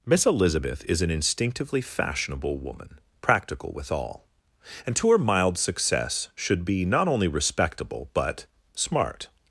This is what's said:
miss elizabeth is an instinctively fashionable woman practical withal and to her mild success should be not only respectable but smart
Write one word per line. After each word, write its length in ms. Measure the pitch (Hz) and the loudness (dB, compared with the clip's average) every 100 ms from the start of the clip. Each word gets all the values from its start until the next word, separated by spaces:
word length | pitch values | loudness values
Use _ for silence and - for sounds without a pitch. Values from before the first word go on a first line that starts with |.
miss 220 | - 175 | 4 4
elizabeth 580 | 254 139 90 78 65 - | 4 4 4 4 -2 -6
is 180 | - 85 | -2 0
an 80 | 85 | 0
instinctively 680 | 80 - - 117 123 143 135 | 0 -2 -2 -4 -4 -4 -4
fashionable 760 | - - - - - 67 71 69 | -2 -4 -2 -4 -6 -4 -4 -4
woman 420 | 67 - 50 - _ _ | -8 -12 -16 -20 _ _
practical 500 | - 110 - - - | 2 2 0 -10 -8
withal 540 | - - 78 57 - _ _ _ _ - - | -10 -6 -4 -4 -10 _ _ _ _ -18 -10
and 100 | - | -4
to 160 | 120 226 | 2 6
her 80 | 226 | 6
mild 400 | 113 95 92 90 | 6 4 4 2
success 720 | - 90 - 64 60 - - | -2 0 0 0 -2 -6 -6
should 320 | - - 92 | -8 0 0
be 200 | 87 98 | 2 0
not 220 | 90 135 185 | 2 2 2
only 200 | 127 90 | 2 2
respectable 840 | 73 - - 85 - - 58 62 | 2 0 0 0 -2 -8 -8 -2
but 340 | 78 69 - - _ _ | -2 -2 -6 -16 _ _
smart 560 | - - 151 - - - _ _ | -6 -2 0 -2 -4 -16 _ _